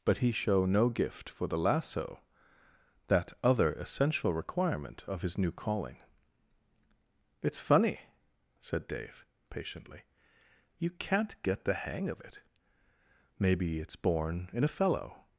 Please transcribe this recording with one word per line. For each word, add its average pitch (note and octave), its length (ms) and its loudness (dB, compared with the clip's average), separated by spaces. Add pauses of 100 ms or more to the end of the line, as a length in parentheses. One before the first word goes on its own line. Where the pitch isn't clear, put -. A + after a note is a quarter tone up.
But G2+ 140 4
he B2 140 2
show G2 340 4
no G#2 240 4
gift G2+ 400 -2
for - 180 -4
the E2+ 100 0
lasso, G2 640 0 (840)
that F2+ 260 2 (100)
other A2+ 300 4
essential C3+ 600 0
requirement D#2+ 760 -4
of F#2 140 -4
his F2 160 -2
new F2+ 140 2
calling. G2 500 -6 (1400)
"It's - 180 -2
funny," F3+ 400 4 (600)
said - 280 -4
Dave, A1+ 380 -10 (240)
patiently, - 540 -12 (760)
"you E3+ 120 -2
can't - 540 -2
get F#2+ 220 0
the G2 80 2
hang C3 360 -4
of E2+ 120 -8
it. - 220 -18 (960)
Maybe F2 420 2
it's D#2 160 -8
born E2+ 580 0
in A#2+ 100 0
a D3+ 40 2
fellow. - 580 -2 (140)